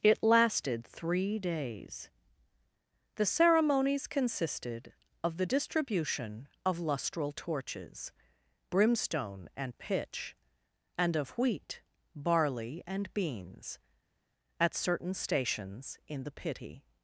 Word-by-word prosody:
It 215 0 +7
lasted 220 - +5
three 185 +5 -1
days. 155 - -5 1.1
The 215 - +2
ceremonies 285 - +5
consisted 165 - -2 0.3
of 170 -1 -1
the 185 - +2
distribution 175 - -1 0.2
of 185 -2 +2
lustral 145 -1 -1
torches, 150 -3 -6 0.6
brimstone 155 - +2
and 130 -3 -5
pitch, - - -4 0.6
and 170 -2 +2
of 145 -4 -2
wheat, 245 -3 -1 0.3
barley, 150 -3 +1
and 195 +1 -4
beans, 120 - -4 0.8
at 170 0 +4
certain 180 +1 0
stations 115 - -2
in 145 -3 -6
the 150 - -8
pity. - - -8
170 Hz, 100 wpm, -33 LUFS, 135-215 Hz, 1.1 s, It